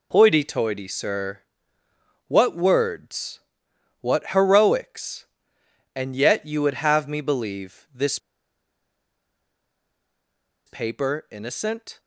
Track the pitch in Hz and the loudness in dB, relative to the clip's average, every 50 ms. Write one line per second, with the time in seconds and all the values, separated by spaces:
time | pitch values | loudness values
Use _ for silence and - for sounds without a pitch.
0 | _ _ - 196 220 220 165 156 139 - - 131 117 110 104 98 98 92 - - | _ _ 4 6 6 6 6 2 0 0 -4 -2 -2 -2 -4 -6 -8 -10 -10 -8
1 | - 104 101 101 98 98 101 _ _ _ _ _ _ _ _ _ _ _ _ _ | -6 -6 -4 -4 -6 -8 -10 _ _ _ _ _ _ _ _ _ _ _ _ _
2 | _ _ _ _ _ _ 135 185 247 240 165 170 175 190 180 139 113 95 87 76 | _ _ _ _ _ _ 4 4 4 4 0 0 2 2 4 4 2 0 -4 -8
3 | 78 _ - - - - - _ _ _ _ _ _ _ _ _ _ _ _ _ | -12 _ -10 -10 -8 -10 -12 _ _ _ _ _ _ _ _ _ _ _ _ _
4 | - 120 135 151 - - - 190 196 190 196 208 214 202 147 107 - _ _ - | -2 -2 -2 -2 -2 0 2 2 4 6 6 6 6 6 2 0 -2 _ _ -12
5 | - - - - _ _ _ _ _ _ _ _ _ _ _ _ _ _ _ 131 | -12 -12 -12 -14 _ _ _ _ _ _ _ _ _ _ _ _ _ _ _ -8
6 | 131 135 131 131 135 156 214 - - 151 147 151 147 143 135 - 151 151 151 156 | -8 -6 0 2 4 4 4 2 -2 -6 -2 0 0 0 0 0 0 2 2 2
7 | 143 139 151 151 143 143 143 127 113 104 98 98 98 92 - - _ _ 139 123 | 0 -2 -8 -6 -2 -2 -2 -2 -2 -6 -6 -8 -10 -12 -16 -20 _ _ _ -4
8 | 135 143 - - _ _ _ _ _ _ _ _ _ _ _ _ _ _ _ _ | -2 -2 -2 -6 _ _ _ _ _ _ _ _ _ _ _ _ _ _ _ _
9 | _ _ _ _ _ _ _ _ _ _ _ _ _ _ _ _ _ _ _ _ | _ _ _ _ _ _ _ _ _ _ _ _ _ _ _ _ _ _ _ _
10 | _ _ _ _ _ _ _ _ _ _ _ _ _ _ - - 123 113 113 - | _ _ _ _ _ _ _ _ _ _ _ _ _ _ -8 -6 -6 -6 -4 -4
11 | 139 135 143 151 - _ 110 104 104 120 - - - 214 226 226 _ - - _ | -4 -4 -4 -6 -10 _ -14 -12 -10 -10 -8 -6 -4 -6 -6 -6 _ -18 -20 _
12 | _ | _